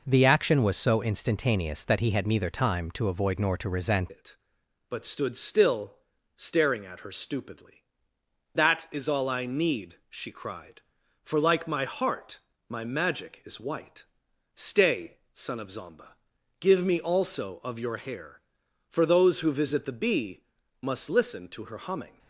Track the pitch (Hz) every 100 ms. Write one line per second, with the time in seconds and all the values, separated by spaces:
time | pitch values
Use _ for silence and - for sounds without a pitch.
0 | - 131 127 151 - 147 107 92 127 113
1 | 113 98 - 104 127 101 82 73 - 107
2 | 117 101 95 110 90 - 123 87 82 -
3 | 110 87 98 92 101 90 101 90 87 98
4 | 90 - - - _ _ _ _ _ 117
5 | - - 135 123 - 214 185 117 98 _
6 | _ _ _ - - 170 147 117 95 90
7 | 101 - - 143 - - - _ _ _
8 | _ _ _ _ _ - 156 160 - 147
9 | 131 139 131 127 123 135 170 123 87 -
10 | _ - 117 - 110 90 80 - _ _
11 | _ _ - 156 160 165 160 147 131 -
12 | 262 - - - _ _ _ 117 113 139
13 | 180 143 82 - - - 117 151 - -
14 | - _ _ _ _ - - 208 180 107
15 | 82 _ _ - - 120 98 101 90 78
16 | - _ _ _ _ _ 185 190 185 170
17 | 170 180 190 - 98 90 123 117 117 110
18 | 135 107 78 - _ _ _ _ _ -
19 | 160 175 185 - 160 135 147 143 - 117
20 | 226 185 101 90 _ _ _ _ 131 127
21 | - 202 - 95 90 - 98 107 - 185
22 | 95 _